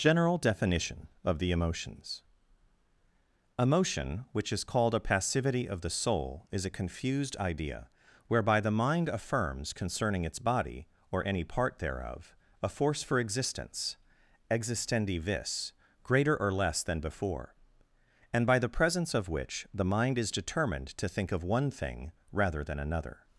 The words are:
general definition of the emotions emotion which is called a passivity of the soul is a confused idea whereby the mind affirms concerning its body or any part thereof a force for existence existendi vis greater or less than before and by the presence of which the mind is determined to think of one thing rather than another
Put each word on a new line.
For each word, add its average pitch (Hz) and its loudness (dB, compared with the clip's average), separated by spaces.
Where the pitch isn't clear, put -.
general 170 4
definition - 2
of 85 2
the 87 2
emotions 82 -2
emotion 123 2
which 107 -2
is 104 -2
called 117 2
a 110 2
passivity 123 0
of 95 -4
the 85 -4
soul 76 -2
is 95 -2
a 92 -4
confused 131 -4
idea 76 -4
whereby 110 4
the 107 2
mind 143 2
affirms 80 -2
concerning 98 0
its - -6
body 90 -2
or 92 0
any 95 0
part 123 -2
thereof 64 -6
a 101 0
force 147 0
for 131 0
existence 113 -4
existendi 110 0
vis 82 -2
greater 143 4
or 101 0
less 95 2
than 85 -2
before 78 -4
and 120 4
by 127 6
the 117 0
presence 170 2
of 104 0
which 73 -4
the 95 2
mind 120 2
is 110 -2
determined 92 -2
to 98 -2
think 98 -2
of 85 -2
one 123 2
thing 65 -6
rather 85 0
than 71 -4
another 73 -4